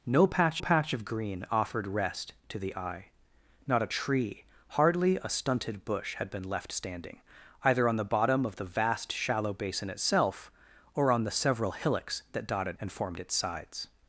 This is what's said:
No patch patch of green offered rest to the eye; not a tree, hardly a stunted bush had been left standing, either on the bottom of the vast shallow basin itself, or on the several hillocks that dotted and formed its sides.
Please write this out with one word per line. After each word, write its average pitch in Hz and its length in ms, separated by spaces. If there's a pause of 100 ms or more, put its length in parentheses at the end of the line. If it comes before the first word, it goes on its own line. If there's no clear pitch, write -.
No 135 200
patch 170 360
patch 156 380
of 113 120
green 104 460
offered 107 360
rest 98 460 (160)
to - 80
the 95 180
eye; 92 340 (580)
not 120 160
a 101 40
tree, 127 580 (240)
hardly 175 480
a - 120
stunted 117 560
bush 101 300
had 98 160
been 95 120
left 92 280
standing, 87 500 (420)
either 123 240
on 113 100
the 110 80
bottom 120 400
of 104 100
the 101 100
vast 110 460
shallow 107 420
basin 98 360
itself, 104 640 (440)
or 139 160
on 117 120
the 104 80
several 113 400
hillocks - 600
that 113 160
dotted 95 320
and 98 120
formed 92 280
its - 160
sides. - 520 (220)